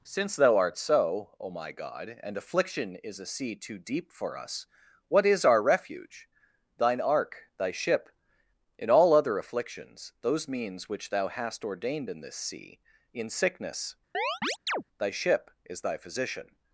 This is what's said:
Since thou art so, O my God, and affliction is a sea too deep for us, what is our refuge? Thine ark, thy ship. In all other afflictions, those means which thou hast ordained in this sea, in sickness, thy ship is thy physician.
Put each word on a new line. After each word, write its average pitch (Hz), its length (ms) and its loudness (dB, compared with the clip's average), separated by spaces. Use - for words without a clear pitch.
Since 196 320 -4
thou 123 220 8
art 90 200 2
so, 104 600 0
O 95 120 -8
my 80 200 -10
God, 76 520 -12
and 101 120 -8
affliction 127 640 -4
is 101 220 -12
a 95 60 -12
sea 117 300 -8
too 104 220 -12
deep 120 340 -6
for 80 240 -6
us, - 300 -10
what 196 180 6
is 202 180 4
our 117 160 8
refuge? 104 640 0
Thine 120 200 4
ark, 127 580 0
thy 92 140 0
ship. - 380 0
In 110 100 -4
all 156 240 8
other 135 240 4
afflictions, 80 840 -8
those - 260 0
means 110 420 -6
which 101 220 -6
thou 98 160 0
hast 117 380 -6
ordained 113 440 -4
in 82 140 -10
this 67 160 -14
sea, - 420 -12
in 113 140 -6
sickness, - 680 -4
thy 101 120 -2
ship - 400 0
is 90 160 -12
thy 87 160 -2
physician. - 580 -8